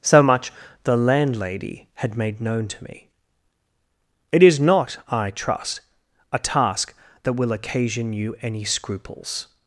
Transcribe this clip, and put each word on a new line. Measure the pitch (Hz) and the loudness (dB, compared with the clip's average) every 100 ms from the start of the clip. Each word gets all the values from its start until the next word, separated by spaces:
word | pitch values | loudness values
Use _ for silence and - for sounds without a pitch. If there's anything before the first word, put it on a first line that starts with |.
"So | - 151 | 6 6
much | 139 127 - - - - | 6 2 -2 -16 -20 -8
the | - 120 | 0 2
landlady | 120 139 143 113 92 98 107 - _ | 2 2 0 -2 -6 -8 -10 -12 _
had | - 117 110 | -8 -6 -4
made | 110 110 | -4 -4
known | 113 113 107 | -4 -4 -6
to | - | -10
me." | - - _ _ _ _ _ _ _ _ _ _ _ _ _ | -16 -18 _ _ _ _ _ _ _ _ _ _ _ _ _
"It | 165 | 8
is | 185 147 | 8 8
not, | 147 185 127 - - | 4 2 0 -10 -6
I | 117 101 | -2 -2
trust, | 101 - - - - _ _ _ _ _ | -4 -4 -4 -6 -12 _ _ _ _ _
a | 127 | -6
task | - 147 117 95 - _ - _ | -2 0 0 -2 -8 _ -20 _
that | 131 | -6
will | 123 123 | -2 -2
occasion | 107 - 127 120 113 113 | -4 -4 -4 -2 -4 -6
you | 104 107 - | -4 -6 -6
any | 117 110 | -8 -8
scruples." | 104 - - 98 - - - - - _ | -6 -6 -6 -10 -10 -16 -12 -12 -12 _